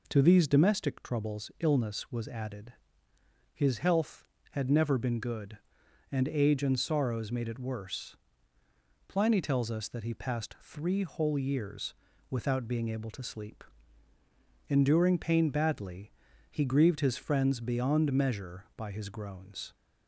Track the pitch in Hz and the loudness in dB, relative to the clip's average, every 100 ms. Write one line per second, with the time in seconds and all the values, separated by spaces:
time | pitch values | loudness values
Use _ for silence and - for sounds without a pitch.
0 | _ 143 139 185 151 143 180 208 - - | _ 4 8 6 6 6 6 2 -4 -6
1 | - 117 107 104 - - 160 139 110 104 | -6 -4 -4 -8 -10 -4 2 2 0 -6
2 | - 120 113 120 107 104 110 - _ _ | -8 -8 -6 -6 -8 -10 -14 -20 _ _
3 | _ _ _ _ _ _ 143 117 180 165 | _ _ _ _ _ _ 0 2 2 2
4 | 151 - _ _ _ 143 127 147 147 131 | 0 -12 _ _ _ -4 2 2 4 0
5 | 120 117 120 113 101 107 _ _ _ _ | 0 -2 -4 -6 -8 -16 _ _ _ _
6 | _ 135 127 151 143 143 143 131 - 151 | _ -2 0 2 2 4 2 0 0 0
7 | 131 113 107 120 113 117 127 120 95 - | 0 -2 -4 -4 -4 -6 -6 -6 -6 -10
8 | - - _ _ _ _ _ _ _ _ | -10 -20 _ _ _ _ _ _ _ _
9 | _ 196 220 214 - 131 113 110 - 120 | _ -2 2 0 0 -2 -2 -6 -6 -8
10 | 110 113 - 117 - - - - 165 196 | -6 -6 -4 -6 -6 -16 -16 -6 -2 -2
11 | 185 - 151 147 135 135 101 95 - - | -4 -2 0 0 0 -2 -4 -8 -10 -12
12 | _ _ _ 127 139 131 113 120 113 110 | _ _ _ -4 0 -2 -2 -2 -2 -4
13 | 110 - 127 110 107 - - _ _ - | -6 -10 -10 -10 -12 -14 -20 _ _ -20
14 | _ _ _ _ _ _ _ 139 135 160 | _ _ _ _ _ _ _ 4 4 4
15 | 180 180 - 165 160 147 156 151 98 90 | 4 2 2 2 2 2 0 -2 -6 -10
16 | 104 _ _ - _ - 135 135 165 156 | -14 _ _ -20 _ -2 2 6 6 4
17 | 139 - - 143 135 123 117 120 131 151 | 0 -2 -2 2 2 0 -2 -2 2 2
18 | 151 131 135 104 92 90 - - 107 98 | 2 2 0 -2 -6 -12 -16 -10 -8 -6
19 | 98 104 101 92 95 101 - _ _ _ | -8 -8 -10 -10 -14 -14 -14 _ _ _